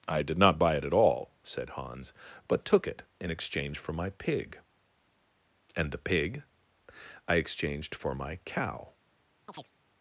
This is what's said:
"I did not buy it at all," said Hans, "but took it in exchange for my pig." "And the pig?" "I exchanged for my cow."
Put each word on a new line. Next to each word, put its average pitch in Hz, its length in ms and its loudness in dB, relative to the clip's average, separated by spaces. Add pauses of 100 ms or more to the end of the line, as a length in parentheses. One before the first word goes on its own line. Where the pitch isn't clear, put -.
"I 78 160 2
did 78 160 -2
not 92 180 8
buy 80 200 4
it 67 80 -2
at 73 100 0
all," 82 360 6 (120)
said - 340 -8
Hans, 65 340 -10 (360)
"but - 180 0
took - 220 4
it - 160 -8 (160)
in 90 100 -4
exchange 73 480 -4
for - 160 -6
my 87 160 -2
pig." - 500 -4 (1160)
"And 78 160 0
the - 80 -6
pig?" 90 420 0 (840)
"I 87 80 4
exchanged 78 580 -2
for 69 220 -4
my 69 220 -6
cow." - 560 -6 (1080)